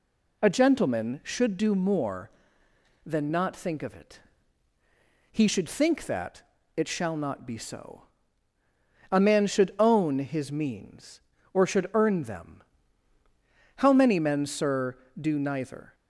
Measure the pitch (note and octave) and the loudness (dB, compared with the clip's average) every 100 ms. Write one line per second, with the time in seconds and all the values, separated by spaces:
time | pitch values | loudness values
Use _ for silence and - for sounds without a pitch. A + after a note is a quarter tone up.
0 | _ _ _ _ G#3+ G#3+ C4 C4 E3 A#2 | _ _ _ _ 0 4 4 4 2 0
1 | A2 C#3 - - A#3+ F#3 G#3+ G3 F#3 F#3+ | -4 -8 -10 -2 -2 0 0 0 0 0
2 | A2 F#2 G2 _ _ _ _ _ _ _ | -2 -6 -12 _ _ _ _ _ _ _
3 | - D3+ D3 E3+ F#3 - F#3+ D3+ C3+ F2 | -6 -4 -2 -2 -4 -6 -8 -8 -10 -14
4 | - - _ _ _ _ _ _ _ _ | -20 -20 _ _ _ _ _ _ _ _
5 | _ _ _ - G#3+ - D#3+ - D#4 D#4 | _ _ _ 2 2 2 -4 0 0 0
6 | - G2+ F2 - _ _ _ - D#3 - | -4 -6 -6 -14 _ _ _ -6 -6 -4
7 | E3+ D#3+ C#3+ - B2 A2+ - - - - | -4 -4 -6 -8 -10 -12 -12 -14 -16 -20
8 | _ _ _ _ _ _ _ _ _ _ | _ _ _ _ _ _ _ _ _ _
9 | - F#3+ G3+ G#3+ G3+ - F#3+ - A3 A3+ | 0 4 4 4 2 2 2 4 4 4
10 | E3 C3+ C#3 D#3+ C3+ D3 D3 G#2 - - | 2 -2 -4 -6 -6 -6 -6 -6 -14 -20
11 | - - _ _ _ F#3 F#3 G3+ F3 A3 | -20 -20 _ _ _ 0 2 0 0 2
12 | A3 F#3 B2 F2+ D#2 F#2+ _ _ _ _ | 2 0 -4 -10 -14 -20 _ _ _ _
13 | _ _ _ _ _ _ _ - C#4 C4 | _ _ _ _ _ _ _ 2 4 6
14 | C4 F#3 D3+ C#3+ C#3+ - D3 C3+ B2+ B2 | 6 4 2 0 -2 -2 -2 -2 -4 -8
15 | _ - D#3 D3+ C#3+ C#3 B2 - - _ | _ -6 -4 -2 -2 -4 -8 -12 -20 _